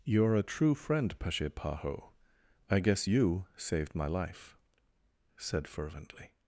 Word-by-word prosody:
"You're 110 -2 +5
a 105 - +4
true 155 +9 +3
friend, 150 - 0
Pashepaho, 75 -1 -4 0.6
I 100 - +5
guess 100 0 +3
you 95 -4 +3
saved 75 -4 -3
my 75 -3 -1
life," 85 +2 -5 0.8
said - - -3
fervently. 75 0 -11
95 Hz, 120 wpm, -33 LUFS, 80-110 Hz, 0.8 s, You're